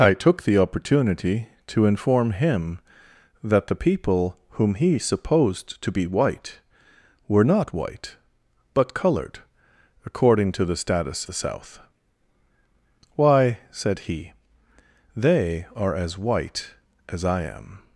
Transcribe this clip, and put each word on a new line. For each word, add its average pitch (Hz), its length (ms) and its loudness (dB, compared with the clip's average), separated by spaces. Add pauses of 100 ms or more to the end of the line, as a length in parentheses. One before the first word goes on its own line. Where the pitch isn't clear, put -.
I 101 140 4
took 180 260 0
the 101 160 2
opportunity 98 920 0 (180)
to 107 180 2
inform 117 460 2
him 92 480 -2 (640)
that 107 240 2
the 95 80 0
people 92 600 0 (220)
whom 104 160 2
he 147 240 2
supposed - 880 -2
to 110 80 -4
be 90 160 -2
white 95 520 -4 (680)
were 104 160 4
not 175 280 2
white, - 440 -10 (580)
but 131 220 0
colored, - 460 -2 (600)
according 104 500 2
to 95 120 -2
the 85 100 -2
status 85 520 -4
the 92 80 -14
South. - 460 -10 (1400)
"Why," 135 420 4 (140)
said - 340 -4
he, 85 280 -8 (840)
"they 104 500 0 (100)
are 95 200 -2
as 87 200 -4
white 95 600 -6 (320)
as 87 160 -8
I 90 180 0
am." 78 400 -14 (140)